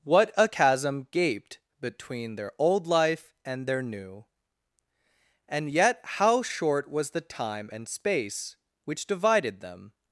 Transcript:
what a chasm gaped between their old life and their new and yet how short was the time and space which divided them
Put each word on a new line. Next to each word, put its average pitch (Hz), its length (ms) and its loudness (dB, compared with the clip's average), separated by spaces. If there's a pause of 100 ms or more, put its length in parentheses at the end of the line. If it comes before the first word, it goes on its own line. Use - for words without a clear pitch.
what 180 320 4
a 214 120 6
chasm 139 640 2
gaped 160 480 -2 (220)
between 117 560 -10
their 104 200 -8
old 175 300 2
life 160 460 2 (100)
and 131 240 -6
their 131 160 0
new 101 440 -10 (1160)
and 151 240 -4
yet 185 360 2
how 233 400 2
short 143 440 -2
was 147 220 -4
the 170 100 -4
time 107 520 -8
and 110 160 -12
space - 680 -4 (280)
which - 240 -8
divided 180 520 2
them 95 340 -16 (180)